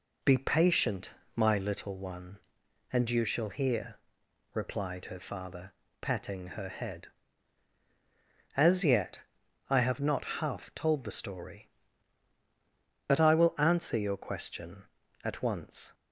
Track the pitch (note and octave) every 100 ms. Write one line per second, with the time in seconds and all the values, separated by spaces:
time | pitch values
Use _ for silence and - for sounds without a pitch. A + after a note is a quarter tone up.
0 | _ _ - C3 - D#3 F3 - A#2+ G2
1 | - - _ - A2 G#2 G2 G2+ - F#2+
2 | F#2+ F2+ F2+ G2 _ _ _ _ _ B2+
3 | A#2 A#2+ A2+ - G#2+ - C3+ A2+ A2 -
4 | _ _ _ _ _ A2 G2+ A2 F#2+ F2+
5 | - F#2 - G2 F#2 F2+ F#2+ _ _ _
6 | - A#2 - F#2+ F2+ - F#2+ - A2+ F2
7 | - _ _ _ _ _ _ _ _ _
8 | _ _ _ _ _ - D#3+ F#3 F3 A2+
9 | F#2 - _ _ _ _ _ C3+ A#2+ B2
10 | C#3+ C#3+ - - D3+ G2+ - - D#3+ D3+
11 | A#2+ - A2 F#2 E2+ F#2+ - _ _ _
12 | _ _ _ _ _ _ _ _ _ _
13 | - C#3 D#3+ D#3+ E3+ - D3+ F3 - A#2
14 | G2+ G2 - G2 - - F2 F#2+ - _
15 | _ _ A2+ - A#2+ F#2+ - - - _
16 | _